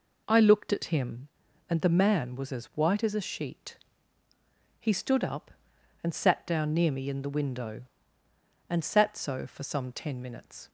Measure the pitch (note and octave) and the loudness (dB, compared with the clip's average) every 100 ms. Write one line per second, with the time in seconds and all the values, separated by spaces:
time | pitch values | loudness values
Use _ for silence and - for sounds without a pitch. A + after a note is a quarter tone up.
0 | _ _ - A3+ G#3+ G#3 - G3+ - D3+ | _ _ 2 6 8 6 4 -4 -2 -2
1 | B2 B2 C#3 _ _ _ _ E3 E3+ E3+ | -2 -8 -14 _ _ _ _ 0 4 4
2 | G3 G3 B2 B2 C3+ B2 - - D#3 G3+ | 4 2 -2 -6 -6 -8 -8 0 0 2
3 | A3 G#3 - - C#3 - - - _ _ | 0 -2 -6 -8 -8 -8 -18 -20 _ _
4 | _ _ _ _ _ _ _ _ - G3 | _ _ _ _ _ _ _ _ -2 -2
5 | - C4 D3 C#3 _ - _ _ _ _ | 0 0 0 -6 _ -20 _ _ _ _
6 | E3+ - F#3+ - - E3 D3+ D#3+ E3+ C3+ | -6 2 2 2 -2 -2 0 0 0 0
7 | C3+ C#3 C#3 D3 C#3+ B2 A2+ A2+ B2+ _ | -4 -6 -4 -2 -4 -4 -8 -8 -14 _
8 | _ _ _ _ _ _ _ E3+ - G#3 | _ _ _ _ _ _ _ -4 2 4
9 | G#3+ - - C3+ C3+ - C#3+ D3 B2+ - | 4 -2 -6 -6 -8 -10 -6 -4 -4 -8
10 | D3+ B2+ B2 A#2 _ - - | -8 -6 -8 -12 _ -20 -20